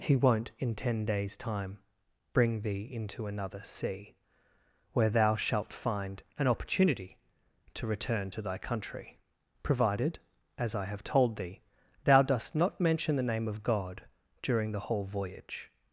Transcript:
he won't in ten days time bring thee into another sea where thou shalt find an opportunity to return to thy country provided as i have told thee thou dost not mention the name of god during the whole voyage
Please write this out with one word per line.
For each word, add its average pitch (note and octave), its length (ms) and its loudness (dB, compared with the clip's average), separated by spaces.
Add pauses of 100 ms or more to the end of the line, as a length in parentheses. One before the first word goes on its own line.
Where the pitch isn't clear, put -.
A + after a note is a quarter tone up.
he C#3 140 4
won't A#2 420 4
in A#2+ 160 -2
ten A2+ 320 -2
days G2+ 320 -2
time G2+ 400 -6 (560)
bring A#2 280 2
thee G#2 300 -4
into A2 360 -6
another G2+ 340 -6
sea G2+ 540 -6 (760)
where A2+ 160 4
thou A2 260 6
shalt - 380 -2
find G2 500 -4 (160)
an C#3 80 2
opportunity B2+ 720 0 (560)
to - 100 -6
return G#2 460 -2
to G#2 140 -8
thy F#2+ 160 -4
country - 600 -8 (440)
provided A#2+ 560 2 (400)
as A#2 160 -2
i G2 100 -2
have G2+ 180 -6
told B2 340 2
thee F#2 260 -8 (420)
thou C#3 160 8
dost C3+ 340 0
not D#3+ 240 0
mention D#3+ 380 2
the B2+ 60 0
name A2+ 260 0
of G#2+ 140 -6
god F#2+ 420 -2 (380)
during A2 300 0
the G2+ 80 -4
whole G2+ 260 -2
voyage G2 680 -8 (240)